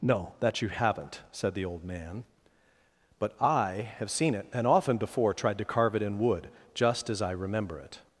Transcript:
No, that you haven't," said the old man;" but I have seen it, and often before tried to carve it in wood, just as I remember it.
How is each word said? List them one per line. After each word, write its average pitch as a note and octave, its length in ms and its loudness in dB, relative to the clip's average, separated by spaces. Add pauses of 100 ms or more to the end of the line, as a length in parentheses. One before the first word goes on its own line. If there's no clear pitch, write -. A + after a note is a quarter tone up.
No, A2 360 2
that A#2 240 2
you G#2+ 60 -2
haven't," G2 520 -2 (100)
said G2 220 -2
the F#2+ 100 -4
old F2 200 -6
man;" F2+ 400 -10 (960)
but G#2+ 200 -2
I A2 420 2 (160)
have G#2 120 -6
seen D#3+ 240 2
it, G2+ 180 -4
and A#2+ 140 -2
often C3+ 320 4
before G#2+ 380 2
tried G#2 240 0
to G#2+ 60 -4
carve A#2 300 2
it G#2+ 60 2
in G2+ 160 -2
wood, G#2 320 0 (240)
just A#2+ 340 0
as G#2+ 140 -2
I F#2 80 0
remember F#2+ 480 -4
it. - 240 -16 (180)